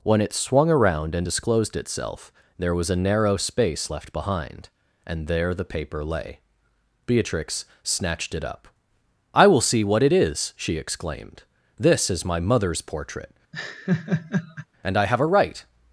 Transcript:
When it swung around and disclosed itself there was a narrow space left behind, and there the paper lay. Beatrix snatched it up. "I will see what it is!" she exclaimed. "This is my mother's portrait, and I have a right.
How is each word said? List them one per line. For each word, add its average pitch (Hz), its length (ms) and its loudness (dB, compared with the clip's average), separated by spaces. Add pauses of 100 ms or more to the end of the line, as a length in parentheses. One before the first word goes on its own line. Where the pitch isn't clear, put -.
When 107 180 4
it 104 120 -2
swung 147 360 2
around 87 440 2
and 87 120 -2
disclosed 110 520 -2
itself - 560 -8 (260)
there 87 160 0
was 87 160 0
a 90 60 2
narrow 101 420 2
space - 520 -2
left 73 260 -8
behind, 82 560 -6 (380)
and 80 200 -6
there 85 260 0
the 87 120 -6
paper 76 380 -8
lay. 76 360 -8 (680)
Beatrix 101 580 -2 (180)
snatched - 520 -4
it 80 80 -4
up. - 240 -10 (680)
"I 175 140 8
will 202 140 8
see 113 220 2
what 104 180 4
it 143 120 4
is!" 101 440 0
she 85 220 -4
exclaimed. 67 680 -10 (320)
"This 143 340 2
is 90 140 -2
my 85 160 0
mother's 95 400 2
portrait, - 560 -10 (1500)
and 98 140 0
I 101 80 4
have 120 160 0
a 151 40 4
right. 175 380 0 (280)